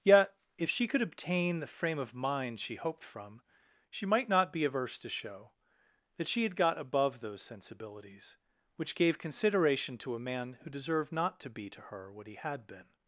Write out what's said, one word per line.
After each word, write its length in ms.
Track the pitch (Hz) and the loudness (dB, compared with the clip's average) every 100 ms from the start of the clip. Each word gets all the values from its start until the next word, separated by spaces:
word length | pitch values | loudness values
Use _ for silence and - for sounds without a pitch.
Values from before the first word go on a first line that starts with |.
Yet, 300 | 190 196 196 _ _ - | 12 10 10 _ _ -2
if 120 | 165 | -2
she 180 | - 240 | 0 2
could 140 | 262 | 2
obtain 580 | 196 - - 180 175 170 | 0 -4 -2 0 0 -2
the 80 | 147 | -6
frame 320 | - 165 156 | -4 -2 -2
of 140 | 120 | -6
mind 460 | 123 131 139 123 117 | -4 -2 -2 -4 -6
she 160 | - | -8
hoped 280 | 110 165 156 | -4 -6 -6
from, 380 | - 107 104 110 _ _ _ _ _ | -14 -14 -14 -18 _ _ _ _ _
she 160 | - | -6
might 240 | 196 220 240 | 2 2 4
not 240 | 190 180 | 4 4
be 120 | 165 | 2
averse 340 | 143 131 123 - | 2 2 -4 -6
to 100 | 113 | -8
show, 420 | - 107 98 107 _ _ _ _ _ _ - | -8 -8 -14 -18 _ _ _ _ _ _ -8
that 100 | 160 | -2
she 160 | 233 | 0
had 120 | 220 | -2
got 220 | 180 165 165 | 2 2 2
above 440 | 131 139 139 123 | 0 2 2 0
those 200 | 110 101 | -10 -8
sensibilities, 960 | - 107 - 104 107 104 101 98 - - _ _ _ - | -10 -10 -12 -12 -12 -12 -16 -18 -18 -20 _ _ _ -6
which 180 | 156 | -6
gave 240 | - 170 156 | 2 2 2
consideration 760 | 156 143 214 196 156 135 - 123 | -6 0 2 4 4 4 -2 -8
to 160 | 131 | -6
a 40 | 117 | -6
man 400 | 127 127 123 127 | -4 -6 -8 -10
who 60 | - | -12
deserved 420 | 139 135 160 151 | -8 -2 -2 -2
not 280 | 160 175 - | -2 -2 -4
to 80 | 127 | -12
be 200 | 110 101 | -10 -12
to 120 | - | -12
her 280 | - 101 95 | -14 -12 -12
what 160 | 104 107 | -14 -14
he 80 | |
had 320 | 104 156 143 101 | -8 -6 -6 -10
been. 200 | 95 92 _ | -18 -18 _